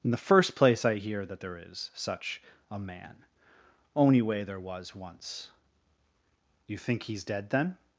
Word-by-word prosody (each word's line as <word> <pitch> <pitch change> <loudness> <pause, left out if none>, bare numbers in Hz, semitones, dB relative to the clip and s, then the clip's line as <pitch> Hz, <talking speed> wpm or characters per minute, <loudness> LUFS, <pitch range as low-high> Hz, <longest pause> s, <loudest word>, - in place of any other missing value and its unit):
"In 120 - +1
the 120 - +1
first 190 +6 +5
place 125 -4 +6
I 115 -2 +4
hear 105 -1 -6
that 95 -1 -13
there 90 -2 -10
is 85 - -10
such - - -6 0.3
a 100 - -9
man." 90 -3 -13 0.7
"Only 140 -4 +7
way 110 -2 -2
there 100 -1 -10
was 90 0 -11
once." 95 -3 -12 1.2
"You 105 -1 -8
think 120 0 -3
he's 105 -4 -8
dead 100 -1 -6
then?" 155 +8 0
105 Hz, 165 wpm, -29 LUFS, 95-120 Hz, 1.2 s, Only